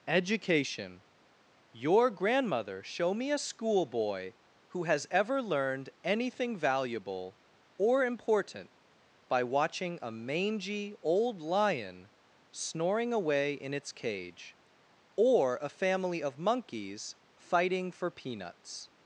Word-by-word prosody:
Education 155 - +1 0.7
your 155 - +5
grandmother! 195 - 0
Show 175 - -1
me 255 +7 -2
a 290 - +3
schoolboy 125 - -1 0.4
who 180 -1 -4
has 145 -3 +1
ever 250 +9 +3
learned 135 - -1
anything 235 +4 -1
valuable 115 - -2 0.4
or 245 +7 +5
important 225 -5 -1 0.6
by 125 -1 +3
watching 160 +7 0
a 120 - -7
mangy 200 - -3
old 200 +7 +2
lion 150 - 0 0.4
snoring 210 +9 -1
away 145 -9 +2
in 135 0 -8
its 140 -1 -5
cage 90 -4 -8 0.6
or 125 -1 +5
a 145 - -4
family 185 0 0
of 140 -2 -4
monkeys 120 - -3 0.2
fighting 185 +1 +1
for 175 +1 -4
peanuts. 110 - -11
170 Hz, 105 wpm, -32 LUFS, 130-205 Hz, 0.7 s, your